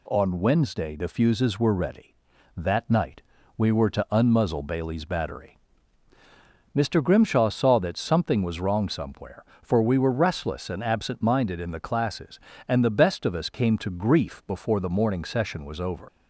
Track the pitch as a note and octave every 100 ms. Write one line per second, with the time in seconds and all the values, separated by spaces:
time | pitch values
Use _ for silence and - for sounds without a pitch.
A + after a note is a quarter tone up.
0 | - G#2+ F#2+ F2 G#2 D#3+ A#2+ - D#2+ D2+
1 | - - A#2 A2 B2+ G2 A#2 F#2+ D#2 B1+
2 | _ _ _ _ _ - E2+ G#2+ - A2+
3 | D2 - _ _ _ - A2 A2 A2 G#2+
4 | - A2 A#2+ A2+ G2+ D2+ D2 E2 E2 E2
5 | D2+ F2 D2+ C2+ - _ _ _ _ _
6 | _ _ _ - _ _ _ C#3 C#3+ E3
7 | C#3 G3+ A3 B2+ A2 - C3+ A#2+ F2 E2+
8 | - E3 - A#2+ F2+ E2+ F#2+ G#2 G2 -
9 | C#2+ - B1+ - _ _ _ A#2+ A2 C3
10 | C3 B2+ F3+ - - C#2 - F#2 A#2 A2
11 | - B2 G#2+ C3 A2+ E2+ F2 E2 - A#2
12 | A2+ - - - - - - B2 A#2+ G#2
13 | F3 - A#2 E2+ - - A#2 A2 G#2 F2
14 | G#2+ D#3+ G2 - - F#2+ - G#2 F#2 F2+
15 | A2 F#2 D#2+ - - E2+ C#2+ D#2 F2+ E2
16 | - _